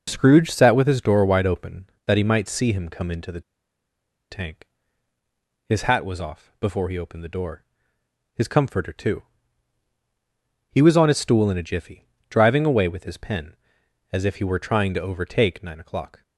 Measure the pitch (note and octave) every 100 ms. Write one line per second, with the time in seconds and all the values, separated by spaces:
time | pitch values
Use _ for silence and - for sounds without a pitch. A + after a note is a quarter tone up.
0 | - - C3+ D3+ E3 - B2 A#2+ C3+ C3
1 | - G#2 G2 F#2+ F#2+ F2 F#2+ F2 F#2+ _
2 | - G#2 G#2 A2 F#2+ - B2 G2 E2+ -
3 | F2+ E2+ E2 E2+ _ _ _ _ _ _
4 | _ _ _ - E2+ - - _ _ _
5 | _ _ _ _ _ _ _ A2 - A#2+
6 | E2+ F2 D#2+ D2 _ _ G#2+ G2+ F2+ F2+
7 | E2+ E2 E2 F#2 F2 D2+ _ _ _ _
8 | _ _ _ - A#2 D#3 C3+ G2 - -
9 | A2+ F#2 _ _ _ _ _ _ _ _
10 | _ _ _ _ _ _ _ C3+ D#3 D#3+
11 | D#3 C#3+ - A#2 G#2+ F2+ E2 F2+ - -
12 | _ _ _ A2+ A2 C#3 D#3 A#2+ F2+ F2+
13 | - - - G2+ D2 _ _ _ _ _
14 | _ F#2+ G2 - G2 F#2 - A2 G2 F2+
15 | F2+ F2 F2+ - G#2 - F2+ D#2+ - F#2+
16 | D2 _ _